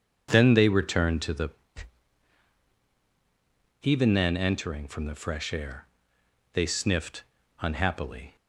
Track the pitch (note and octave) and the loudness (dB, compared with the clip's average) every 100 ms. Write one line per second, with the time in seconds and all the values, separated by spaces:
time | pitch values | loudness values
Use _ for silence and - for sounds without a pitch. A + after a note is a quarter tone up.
0 | _ _ - A2+ B2 A2 G#2+ G2 F2 F2+ | _ _ 2 4 6 6 6 2 0 0
1 | E2 E2 E2+ D#2+ D#2 _ _ - - _ | 2 0 -4 -4 -6 _ _ -20 -20 _
2 | _ _ _ _ _ _ _ _ _ _ | _ _ _ _ _ _ _ _ _ _
3 | _ _ _ _ _ _ _ _ C#3 C#3+ | _ _ _ _ _ _ _ _ -2 2
4 | B2 G2 F2 F2 F#2+ G2 F2+ D2+ C#2+ - | 4 4 2 0 0 -2 -4 -8 -10 -8
5 | D2+ D2 - D#2 - E2 C#2+ C2 _ _ | -8 -6 -8 -8 -6 -8 -8 -14 _ _
6 | _ _ _ _ _ - E2 - G#2+ F2 | _ _ _ _ _ -4 -2 -2 0 -2
7 | - - _ _ _ _ E2+ D#2 F#2 E2 | -4 -18 _ _ _ _ -6 -2 -2 -2
8 | C#2+ C2 C#2 _ | -10 -10 -18 _